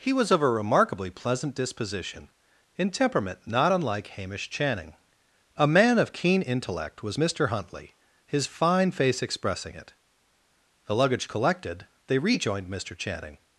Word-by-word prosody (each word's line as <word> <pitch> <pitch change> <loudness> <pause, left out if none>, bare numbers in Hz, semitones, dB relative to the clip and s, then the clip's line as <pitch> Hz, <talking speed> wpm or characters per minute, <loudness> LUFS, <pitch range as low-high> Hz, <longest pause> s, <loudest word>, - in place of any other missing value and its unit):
He 265 - +1
was 250 -6 +2
of 185 - +6
a 145 - +5
remarkably 105 -4 +2
pleasant 125 +7 -3
disposition, 100 - -6 0.5
in 185 +3 0
temperament 180 - 0
not 125 +10 +3
unlike 160 - 0
Hamish 100 0 -9
Channing. 105 - -3 0.6
A 150 0 +5
man 205 +9 +7
of 190 - +2
keen 185 +2 +3
intellect 95 - -5
was 105 +5 -5
Mister 160 0 +1
Huntley; 110 -7 -7 0.3
his 145 -2 0
fine 180 +5 +2
face 130 -5 +1
expressing - - -4
it. - - -18 0.9
The - - -1
luggage - - +2
collected, 90 +4 -2 0.2
they 130 - +2
rejoined 100 - 0
Mister 95 -2 -8
Channing. - - -8
130 Hz, 145 wpm, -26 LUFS, -, 0.9 s, man